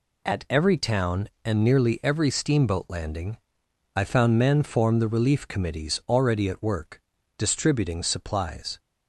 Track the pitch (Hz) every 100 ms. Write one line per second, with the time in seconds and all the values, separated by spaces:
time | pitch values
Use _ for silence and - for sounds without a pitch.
0 | _ _ - 101 - 135 190 170 - 104
1 | 90 90 101 _ 113 107 110 135 120 113
2 | 135 151 147 - - 147 120 92 - 87
3 | 80 78 90 113 _ _ _ _ _ -
4 | 98 127 120 113 127 147 143 - 113 117
5 | 113 117 123 143 - 101 87 80 76 -
6 | - 123 131 107 98 92 110 92 - -
7 | _ _ _ - 107 - 160 131 90 82
8 | - - - 101 87 69 - - _ _